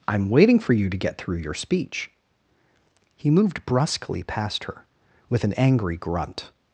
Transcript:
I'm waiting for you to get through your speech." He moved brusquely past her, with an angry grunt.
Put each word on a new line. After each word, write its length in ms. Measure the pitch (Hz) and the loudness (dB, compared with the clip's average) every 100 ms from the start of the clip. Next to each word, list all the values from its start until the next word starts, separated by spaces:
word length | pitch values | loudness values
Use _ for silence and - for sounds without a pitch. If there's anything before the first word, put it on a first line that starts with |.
| - | -2
I'm 220 | 104 98 | -2 2
waiting 300 | 127 220 240 | 6 6 6
for 140 | - | 4
you 160 | 117 98 | 2 2
to 80 | 92 | -2
get 200 | 87 - | -4 -6
through 180 | - 85 | -6 -4
your 160 | 76 | -4
speech." 560 | 76 - - - - - _ _ _ _ _ _ _ _ _ _ | -8 -4 -4 -4 -10 -12 _ _ _ _ _ _ _ _ _ _
He 140 | _ 147 | _ 2
moved 340 | 160 214 - - | 4 2 -2 -2
brusquely 560 | 123 147 - - 90 | 0 0 -4 -6 -8
past 400 | - - 104 - | -6 -6 -4 -6
her, 240 | - - _ _ _ _ _ | -10 -14 _ _ _ _ _
with 160 | 123 | 0
an 80 | 104 110 | 0 2
angry 400 | 131 131 92 85 | 4 4 0 -4
grunt. 540 | - 85 76 - - _ _ | -4 -4 -4 -10 -18 _ _